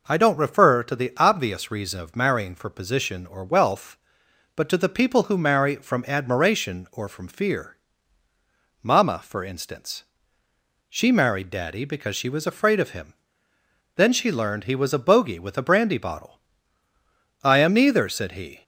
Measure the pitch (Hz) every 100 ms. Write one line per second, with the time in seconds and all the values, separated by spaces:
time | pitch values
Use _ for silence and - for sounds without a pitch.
0 | - 160 226 151 147 - 175 123 117 127
1 | 127 - 175 196 123 90 - 107 95 95
2 | 85 120 131 123 95 90 104 - 92 131
3 | - 92 90 92 95 185 135 98 - -
4 | _ _ _ _ _ - 151 180 185 -
5 | 247 254 - 196 151 143 139 143 - 123
6 | 123 143 127 123 180 220 - 90 90 -
7 | 101 - 90 - 196 110 - _ _ _
8 | _ _ _ _ _ _ _ _ 107 160
9 | 175 85 - 101 95 87 - - - -
10 | _ _ _ _ _ _ _ _ _ -
11 | 240 240 127 98 92 95 82 92 139 147
12 | 107 98 127 147 160 - 214 214 151 87
13 | 76 _ _ _ _ _ _ _ _ -
14 | 202 247 233 135 107 104 95 131 135 147
15 | 120 226 170 85 95 - 127 190 226 131
16 | 90 76 - _ _ _ _ _ _ _
17 | _ _ _ _ 135 135 160 214 277 208
18 | 104 - 98 90 80 -